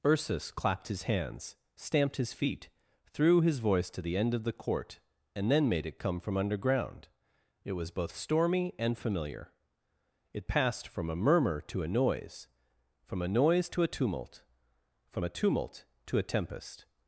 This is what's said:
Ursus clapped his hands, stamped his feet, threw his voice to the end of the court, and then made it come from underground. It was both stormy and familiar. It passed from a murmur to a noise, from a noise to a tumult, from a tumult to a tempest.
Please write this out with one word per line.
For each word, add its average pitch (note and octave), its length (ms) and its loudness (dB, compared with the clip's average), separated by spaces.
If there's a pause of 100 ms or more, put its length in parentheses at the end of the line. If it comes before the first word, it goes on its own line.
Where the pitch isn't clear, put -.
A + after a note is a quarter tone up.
Ursus C#3+ 480 0
clapped - 360 -2
his F#2+ 160 -4
hands, D2+ 540 -2 (180)
stamped C#3+ 400 0
his B2 180 -2
feet, - 360 -4 (440)
threw E3+ 280 6
his D#3 180 4
voice G2 320 4
to - 100 -6
the E2 160 0
end A#2 160 2
of A#2 100 -2
the A2+ 100 -2
court, - 460 -4 (360)
and G#2 160 0
then D3 180 4
made D#2+ 160 2
it D#2 140 -8
come F2+ 200 -2
from G2 180 -2
underground. G#2 720 -2 (560)
It G2+ 100 -6
was E2+ 180 -4
both F2 240 -4
stormy E3+ 640 0
and A#2 180 -2
familiar. D2 560 -4 (800)
It G2+ 140 -8
passed B2+ 400 -2
from E2+ 220 -4
a D#2+ 60 -2
murmur G#2+ 460 2
to - 220 -4
a D#2 40 -2
noise, G2+ 600 -2 (560)
from F#2 180 -4
a F2 60 0
noise D3+ 420 2
to F3 140 0
a E3 40 2
tumult, E2+ 560 -4 (640)
from F2+ 200 -4
a F2 60 -2
tumult A#2+ 540 -2 (240)
to B2 100 0
a G2 60 2
tempest. - 600 -6 (240)